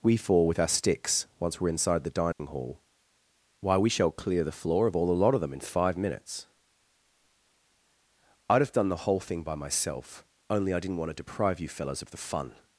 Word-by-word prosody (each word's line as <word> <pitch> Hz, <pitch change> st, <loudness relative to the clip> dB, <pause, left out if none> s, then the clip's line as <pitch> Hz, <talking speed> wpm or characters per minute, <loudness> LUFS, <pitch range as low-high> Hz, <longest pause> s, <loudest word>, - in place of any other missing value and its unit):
We 115 Hz, 0 st, +6 dB
four, 85 Hz, -6 st, +4 dB
with 85 Hz, +1 st, 0 dB
our 85 Hz, -, +4 dB
sticks, -, -, +3 dB
once 85 Hz, 0 st, -3 dB
we're 90 Hz, -, +2 dB
inside 80 Hz, -1 st, +1 dB
the -, -, -7 dB
dining 85 Hz, -3 st, -1 dB
hall, 65 Hz, -4 st, -9 dB, 0.8 s
why, 95 Hz, -1 st, +3 dB
we 105 Hz, +4 st, +4 dB
shall 115 Hz, -, +3 dB
clear 90 Hz, -4 st, -1 dB
the 80 Hz, -, -4 dB
floor 85 Hz, +9 st, +1 dB
of -, -, -2 dB
all 85 Hz, -, +2 dB
the 90 Hz, -, +3 dB
lot 90 Hz, +3 st, +5 dB
of -, -, 0 dB
them 70 Hz, -4 st, -4 dB
in 70 Hz, -, -10 dB
five 90 Hz, +4 st, 0 dB
minutes. 100 Hz, +2 st, -5 dB, 2.0 s
I'd 125 Hz, +4 st, +7 dB
have 140 Hz, -, -5 dB
done 100 Hz, -, +2 dB
the 85 Hz, -2 st, -4 dB
whole 95 Hz, -2 st, +2 dB
thing 85 Hz, -2 st, -7 dB
by 80 Hz, 0 st, -6 dB
myself, 70 Hz, -2 st, -3 dB, 0.2 s
only 100 Hz, -2 st, +1 dB
I 90 Hz, -, 0 dB
didn't 95 Hz, 0 st, -5 dB
want 80 Hz, 0 st, -4 dB
to 80 Hz, -, -10 dB
deprive -, -, -1 dB
you -, -, -6 dB
fellows -, -, -6 dB
of -, -, -12 dB
the -, -, -14 dB
fun!" -, -, -6 dB
90 Hz, 210 wpm, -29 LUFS, 80-95 Hz, 2.0 s, I'd